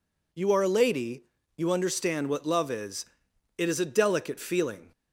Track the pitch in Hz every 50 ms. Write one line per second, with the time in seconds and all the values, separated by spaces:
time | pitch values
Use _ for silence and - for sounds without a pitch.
0 | _ _ _ _ _ _ _ 165 185 196 196 196 196 190 190 220 247 254 185 135
1 | 120 117 123 135 _ _ _ _ _ _ _ - 165 170 180 180 185 180 170 -
2 | - 180 160 151 143 139 143 143 - 151 165 170 160 139 123 107 104 101 98 -
3 | - _ _ _ _ _ _ _ _ _ _ - 170 170 160 151 180 156 123 208
4 | 214 208 185 151 - - 139 - - - 175 180 165 127 104 92 82 87 _ _
5 | _ _